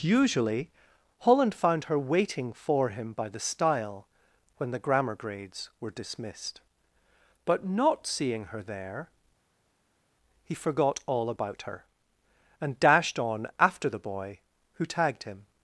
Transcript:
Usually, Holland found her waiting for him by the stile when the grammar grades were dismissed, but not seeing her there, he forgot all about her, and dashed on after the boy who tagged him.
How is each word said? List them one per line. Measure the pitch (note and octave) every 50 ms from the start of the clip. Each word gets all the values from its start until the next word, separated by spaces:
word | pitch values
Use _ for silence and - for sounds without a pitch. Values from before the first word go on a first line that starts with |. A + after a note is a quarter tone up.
| -
Usually, | D#3+ A3 B3+ C#4 A#3+ - C3+ A#2 A2 A2 A#2+ C#3+ _ _ _ _ _ _ _ _ _ _ _
Holland | - A#3 B3 C#4 C4+ A3 F#3+
found | - - E3+ E3 D#3+ C#3
her | - D#3 D3
waiting | C#3 C3 D#3+ F3+ G#3 - - - B2+ A#2+ A2
for | - - - D3+ C#3 C3 A#2+
him | G2 B2 A2+ A2+ G#2+
by | - A2+ G#2+
the | G2 A2
stile | - - - - E3+ D#3+ D3+ B2 A2 G#2 G2+ G2 - _ _ _ _ _ _ _ _ _ _
when | _ C#3+ B2
the | A#2+ B2+
grammar | - D3 C3+ C3+ C3+ A#2 G#2+
grades | - - A2 G2+ G2 G2+ F#2+ - - - - _ _
were | B2 A2
dismissed, | - A#2+ G#2+ - - - A#2 G#2+ - - - - - - _ _ _ _ _ _ _ _ _ _ _ _ _ _ _ _ _
but | - A#2 G#2+ -
not | F#2+ F#2+ G#3+ C4+ D#4+ - - -
seeing | - - - D#3 B2+ A#2 A2 G#2
her | F2+ A2+ G#2+
there, | G2 G#2+ G#2 G2 F#2+ F#2+ G2 B2+ E3 _ _ _ _ _ _ _ _ _ _ _ _ _ _ _ _ _ _ _ _ _ _ _ _ _ _ _ _
he | _ E3
forgot | - - E3 C#3+ D#3 D3 C#3 - - -
all | - C3+ A#2+ A2+ A#2
about | A2+ - A2 G2+ G#2 -
her, | - G#2 G2+ F#2+ _ _ _ _ _ _ _ _ _ _ _ _ _ _ _ _
and | D#3 C#3+ B2+ -
dashed | - D3 D3 E3+ E3 - - D#3
on | A#2+ A2+ A2 G#2+ A2 - _ -
after | - F#3 - - - C3+
the | A2+ G2+
boy | - G#2+ G2 G2 F#2+ G2+ G2+ _ _ _ _ _ _ _ _
who | - E3
tagged | - - C#3 - D3 C3+ -
him. | - A2+ G2 F#2+ G2+ _ _ _